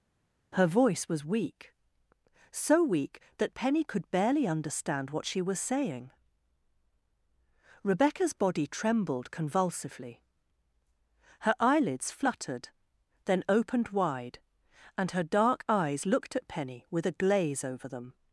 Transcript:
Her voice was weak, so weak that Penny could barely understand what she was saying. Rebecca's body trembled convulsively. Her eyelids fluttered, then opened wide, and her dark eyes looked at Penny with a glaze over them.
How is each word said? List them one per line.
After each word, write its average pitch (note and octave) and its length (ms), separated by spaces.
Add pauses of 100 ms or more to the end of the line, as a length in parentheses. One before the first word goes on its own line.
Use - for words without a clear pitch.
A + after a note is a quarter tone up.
(540)
Her F#3 140
voice G3+ 400
was D3 180
weak, F#3 480 (760)
so E4 320
weak D#3+ 360 (180)
that - 180
Penny C#4+ 280
could - 280
barely A#3 340
understand D3+ 640
what D3+ 160
she F#3+ 160
was F#3 180
saying. D#3 520 (1700)
Rebecca's C#4 520
body D#3 340
trembled F3 640
convulsively. D#3 920 (1160)
Her G#3+ 200
eyelids A#3 520
fluttered, - 580 (560)
then F#3 240
opened A3+ 400
wide, C#3+ 520 (540)
and F#3 140
her F3+ 140
dark G#3+ 440
eyes D#3+ 380
looked A#3 300
at - 120
Penny C3 440
with E3+ 160
a E3 100
glaze F#3 460
over C3 240
them. B2 260 (200)